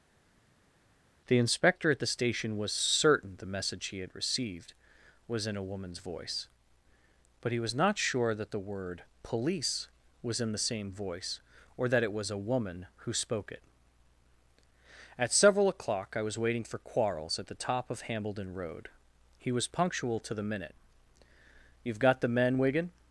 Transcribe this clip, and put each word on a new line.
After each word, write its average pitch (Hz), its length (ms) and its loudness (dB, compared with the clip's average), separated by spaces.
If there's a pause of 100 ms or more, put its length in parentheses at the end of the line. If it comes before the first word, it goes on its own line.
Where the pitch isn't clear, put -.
(1300)
The 127 100 8
inspector 156 520 4
at 135 100 2
the 120 60 -2
station 113 520 -2
was 104 140 -2
certain - 680 4
the - 80 -10
message 95 400 -6
he 98 140 -6
had 92 140 -8
received - 600 -4 (520)
was 113 200 -2
in 104 100 -4
a 98 60 -4
woman's 95 380 -8
voice, - 460 -8 (960)
but 117 80 -2
he 120 80 0
was 117 160 -2
not 180 240 2
sure 117 360 2
that 104 160 -4
the 110 80 -4
word 95 460 -6 (180)
"police" 131 680 -2 (340)
was 117 160 -2
in 113 140 0
the 104 60 -2
same 104 340 -4
voice, 92 480 -6 (380)
or 127 100 2
that 123 140 6
it 107 100 0
was 104 180 -4
a 104 60 -2
woman 101 500 -2 (180)
who 120 100 -2
spoke - 360 -2
it. - 120 -12 (1600)
At 123 140 2
several 202 380 8
o'clock 101 440 -4
I 110 80 0
was 107 140 -2
waiting 117 280 0
for - 120 -8
Quarles 92 640 -2
at 98 100 -10
the - 60 -10
top - 360 -4
of 123 120 -6
Hambledon 104 500 -4
Road. 87 380 -8 (480)
He 127 140 -2
was 120 140 0
punctual 135 540 -2
to - 140 -8
the 104 80 -2
minute. 104 340 -6 (1040)
"You've 113 180 -6
got 131 200 6
the 127 80 2
men, 123 320 4
Wigan?" 139 340 0 (180)